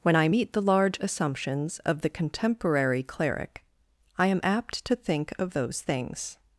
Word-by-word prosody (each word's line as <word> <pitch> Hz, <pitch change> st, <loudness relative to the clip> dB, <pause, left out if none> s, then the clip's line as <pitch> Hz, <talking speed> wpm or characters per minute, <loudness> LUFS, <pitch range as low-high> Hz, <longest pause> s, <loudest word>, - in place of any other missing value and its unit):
When 170 Hz, -1 st, +6 dB
I 160 Hz, 0 st, +6 dB
meet 215 Hz, +6 st, +2 dB
the 210 Hz, -, +1 dB
large 195 Hz, -1 st, +4 dB
assumptions 145 Hz, -4 st, -2 dB
of 160 Hz, -2 st, -1 dB
the 160 Hz, -, +2 dB
contemporary 155 Hz, -, +1 dB
cleric, -, -, -4 dB, 0.5 s
I 185 Hz, +1 st, +4 dB
am 190 Hz, -1 st, +3 dB
apt 215 Hz, +5 st, -1 dB
to 245 Hz, -, +2 dB
think 170 Hz, -11 st, -2 dB
of 185 Hz, -1 st, -3 dB
those 135 Hz, -7 st, -2 dB
things. 125 Hz, -3 st, -4 dB
170 Hz, 165 wpm, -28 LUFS, 145-195 Hz, 0.5 s, When